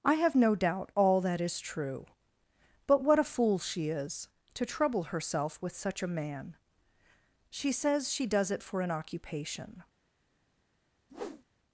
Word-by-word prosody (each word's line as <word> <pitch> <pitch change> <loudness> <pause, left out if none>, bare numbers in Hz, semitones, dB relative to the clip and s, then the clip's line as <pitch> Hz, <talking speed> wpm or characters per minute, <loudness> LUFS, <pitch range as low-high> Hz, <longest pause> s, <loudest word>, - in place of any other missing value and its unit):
I 290 - +5
have 325 -2 +3
no 225 -5 +6
doubt 185 0 -1
all 190 -2 +6
that 175 -2 -1
is 175 0 -2
true; 140 -4 -6 0.8
but 280 -1 +6
what 305 +2 +6
a - - +5
fool 225 -7 +2
she 160 -2 -3
is 145 -2 -5 0.2
to 245 - -2
trouble 240 - -1
herself 155 -2 -3
with 180 -1 -6
such 195 -1 -4
a 175 -2 -3
man. 150 +2 -7 0.9
She 275 -2 -2
says 290 0 +1
she 270 - 0
does 200 -2 +2
it - - -3
for 190 - -5
an 180 -2 -1
occupation. 165 +4 -7
190 Hz, 150 wpm, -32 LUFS, 165-245 Hz, 0.9 s, no